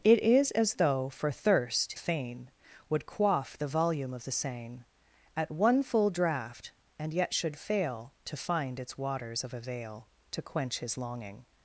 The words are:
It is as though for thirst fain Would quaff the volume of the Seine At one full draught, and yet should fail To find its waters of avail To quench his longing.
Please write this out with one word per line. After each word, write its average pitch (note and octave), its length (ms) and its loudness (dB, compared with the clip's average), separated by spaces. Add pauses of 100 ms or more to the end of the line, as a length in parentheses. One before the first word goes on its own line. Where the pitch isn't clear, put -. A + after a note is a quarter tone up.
It A3 200 8
is B3+ 280 6
as A3 240 2
though C3+ 340 2
for D3 220 -2
thirst C3+ 600 2
fain B2 580 -6 (380)
Would D3+ 180 0
quaff F#3 500 0
the D3 120 -4
volume D3+ 440 0
of B2 120 -8
the C3+ 80 -6
Seine A#2+ 480 -6 (560)
At D#3+ 140 -2
one A3+ 320 4
full G#3 280 4
draught, D3 600 -2 (280)
and D3+ 140 -6
yet F3 200 0
should D3+ 240 -2
fail C3+ 560 -2 (120)
To - 100 -6
find C3+ 440 -2
its B2+ 200 -10
waters C3 460 -4
of A#2+ 80 -8
avail A#2 540 -8 (260)
To D#3+ 100 -6
quench C3 360 -4
his A#2 180 -6
longing. A#2+ 480 -8 (200)